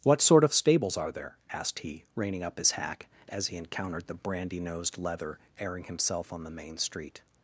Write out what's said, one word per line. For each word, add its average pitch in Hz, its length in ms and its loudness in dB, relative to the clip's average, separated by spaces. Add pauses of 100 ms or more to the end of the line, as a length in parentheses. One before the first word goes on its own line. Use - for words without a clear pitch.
'What 143 180 6
sort 156 220 10
of 151 100 4
stables 139 440 4
are 80 140 0
there?' 71 260 -10 (140)
asked - 280 -6
he, 78 260 -10 (100)
reining 98 260 -2
up 85 160 -6
his 87 140 2
hack, - 360 -6 (200)
as 101 200 -4
he - 100 -6
encountered 85 480 -6
the - 80 -8
brandy 90 440 -4
nosed 85 400 -4
Leather 82 400 -4 (200)
airing 90 260 -6
himself 87 480 -4
on 85 120 -8
the 80 60 -10
main 80 280 -12
street. - 440 -8 (220)